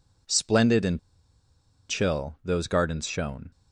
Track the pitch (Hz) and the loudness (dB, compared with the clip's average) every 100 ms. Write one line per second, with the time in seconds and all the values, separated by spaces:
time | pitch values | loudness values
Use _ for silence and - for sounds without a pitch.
0 | _ _ - - - 107 117 113 95 85 | _ _ -4 -4 2 4 6 4 2 -2
1 | _ _ _ _ _ _ _ _ _ - | _ _ _ _ _ _ _ _ _ -2
2 | 98 76 69 73 90 87 82 90 85 80 | 0 0 -6 -10 -4 -4 0 0 0 -4
3 | - - 78 65 80 _ _ | -6 -6 -6 -8 -16 _ _